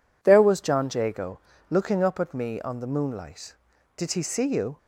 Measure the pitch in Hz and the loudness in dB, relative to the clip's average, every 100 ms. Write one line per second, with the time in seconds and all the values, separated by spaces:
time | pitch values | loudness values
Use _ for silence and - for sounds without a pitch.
0 | _ _ - 202 208 190 - 135 135 123 | _ _ 6 8 8 2 0 0 0 -2
1 | 113 104 92 95 _ _ _ 170 - 196 | -4 -4 -10 -10 _ _ _ -2 0 0
2 | 185 180 175 127 120 113 - 123 123 143 | 0 0 -6 -6 -6 -6 -8 -8 -6 -4
3 | 143 110 82 - - _ _ _ _ - | -4 -6 -12 -16 -20 _ _ _ _ -10
4 | 170 185 156 - 269 190 104 147 | -6 -6 -4 -4 -2 -2 -4 -8